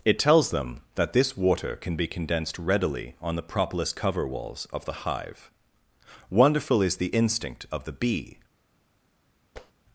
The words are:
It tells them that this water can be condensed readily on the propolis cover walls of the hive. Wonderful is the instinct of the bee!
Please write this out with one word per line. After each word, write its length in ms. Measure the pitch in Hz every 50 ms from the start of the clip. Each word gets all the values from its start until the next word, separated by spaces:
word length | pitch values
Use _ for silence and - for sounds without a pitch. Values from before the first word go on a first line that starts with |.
| _
It 140 | 113 104
tells 320 | - - 143 156 165 139 -
them 320 | 87 73 65 62 60 - - _ _
that 180 | - 87 80 -
this 240 | 123 135 - -
water 380 | 95 92 92 87 - - 65 58
can 200 | - - 92 85
be 120 | 78 85
condensed 500 | 78 - 90 82 78 85 80 80 - -
readily 580 | - 85 85 98 101 90 80 69 60 55 - - _
on 140 | 80 85 82
the 80 | 82 -
propolis 500 | - - 104 92 - - 87 82 - -
cover 320 | - - 98 85 90 76
walls 420 | 65 64 60 58 55 57 - - - -
of 120 | 76 -
the 60 | -
hive. 600 | - - - 87 69 53 50 50 - - - - _ _ _ _ _ _ _ _ _ _ _ - - - - -
Wonderful 520 | 92 104 127 147 151 147 - - 131 107
is 160 | 95 92 -
the 100 | - 92
instinct 580 | 87 - 117 113 110 - - - 65 60 - - -
of 140 | 78 73 -
the 60 | 78
bee! 480 | 71 - 120 123 110 78 58 - - _ _ _ _ _ _ _ _ _ _ _ _ _ _ _ _ _ _ _ _ _ _ _ _ - - _ _ _ _ _